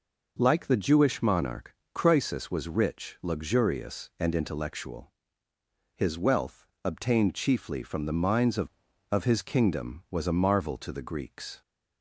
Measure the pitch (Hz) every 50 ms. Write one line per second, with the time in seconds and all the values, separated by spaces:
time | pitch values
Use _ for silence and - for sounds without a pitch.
0 | _ _ _ _ _ _ _ - 120 123 151 170 - - 135 107 92 - 147 143
1 | 147 131 - - - 110 95 87 73 62 58 57 - - _ _ _ _ _ -
2 | - 170 170 147 - - - 67 - - 90 82 71 82 80 104 110 85 - -
3 | - - - _ - 87 82 76 80 78 104 123 117 95 73 62 55 57 - -
4 | - - _ _ 87 85 80 82 78 - 78 76 78 76 - - - 65 58 58
5 | - _ _ _ _ _ _ _ _ _ _ _ _ _ _ _ _ _ _ _
6 | 107 87 80 82 90 127 131 87 64 67 - _ _ _ _ _ _ 95 80 -
7 | - 123 120 113 104 98 - - - 135 131 110 - - 76 65 58 - - 78
8 | 73 76 78 85 87 95 107 117 123 120 104 107 87 - _ _ _ _ _ _
9 | _ _ 104 101 - 123 117 107 - - - 135 117 98 78 76 58 62 69 80
10 | _ _ 92 85 76 87 82 87 92 98 101 101 73 73 67 - - - 73 -
11 | 65 - 82 76 65 - _ - - - - - _ _ _ _ _ _ _ _